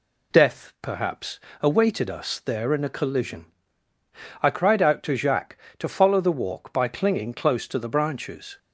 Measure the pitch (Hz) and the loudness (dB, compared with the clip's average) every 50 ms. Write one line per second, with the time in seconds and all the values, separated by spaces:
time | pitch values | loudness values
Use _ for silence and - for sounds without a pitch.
0 | _ _ _ _ _ _ - 165 147 127 - - - - _ _ - - 101 90 | _ _ _ _ _ _ 6 6 6 6 2 -8 -20 -20 _ _ -8 -8 -4 -4
1 | 113 90 - _ - - - - - - - - - 147 151 214 226 226 - - | -4 -4 -4 _ -12 -14 -14 -14 -18 -20 -8 -2 0 2 2 4 2 2 0 -2
2 | 120 101 87 80 - - - - _ - 117 107 113 127 151 143 143 139 - - | -4 -4 -4 -8 -8 -8 -10 -6 _ -4 -4 -2 -2 -2 -2 -2 -2 -6 -4 -4
3 | 160 135 135 131 117 - 113 - - _ _ _ _ _ _ _ _ _ _ _ | -4 -2 0 -2 -2 -2 -8 -14 -16 _ _ _ _ _ _ _ _ _ _ _
4 | _ _ _ - - - - - - 143 - - 175 196 220 196 185 151 151 - | _ _ _ -20 -20 -18 -6 0 0 0 0 2 2 2 4 4 4 2 2 2
5 | - - 139 117 - 139 131 92 - _ - _ - - - _ - 143 - - | -2 -4 -4 0 0 0 0 0 -4 _ -20 _ -20 -20 -10 _ -8 -8 2 4
6 | 190 196 196 190 170 180 160 135 107 92 87 - - - _ 131 127 120 - - | 4 4 4 2 2 0 0 0 -2 -4 -4 -8 -10 -6 _ 0 0 0 -2 0
7 | 190 202 185 113 107 117 120 - - 151 131 110 - - - 127 107 117 120 147 | 0 0 0 0 -2 -4 -8 0 0 0 0 0 -4 -4 -6 -4 -4 0 0 0
8 | 151 156 156 - - - 85 80 - - - - _ _ | 0 0 -4 -8 -10 -12 -12 -14 -14 -18 -18 -20 _ _